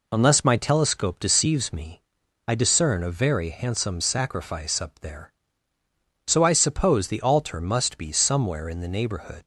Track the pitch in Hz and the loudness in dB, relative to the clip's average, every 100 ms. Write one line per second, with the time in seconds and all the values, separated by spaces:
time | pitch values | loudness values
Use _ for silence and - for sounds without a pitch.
0 | _ 110 127 143 135 120 - 151 151 - | _ 4 6 6 4 2 2 2 2 0
1 | 95 90 101 - 156 151 - 82 78 85 | -4 -2 2 2 2 0 -2 -8 -10 -16
2 | _ _ _ _ - 117 117 - 165 92 | _ _ _ _ -4 0 2 4 2 0
3 | 87 87 135 123 82 - 127 117 101 87 | -2 0 0 0 -4 -4 -4 -2 -4 -2
4 | - 110 - - - 90 76 - 80 _ | -2 -2 -4 -6 -6 -8 -4 -6 -6 _
5 | 78 76 85 _ _ _ _ _ _ _ | -14 -14 -18 _ _ _ _ _ _ _
6 | _ _ - 156 165 165 151 - 196 123 | _ _ -2 2 4 4 2 2 2 2
7 | 90 107 120 143 - 82 87 120 - - | 0 -2 2 2 0 -6 -2 -2 -2 -6
8 | 78 - - 139 107 78 80 85 87 95 | -4 0 2 2 0 -4 -6 -6 -4 -4
9 | 117 101 - 80 | -4 -6 -10 -16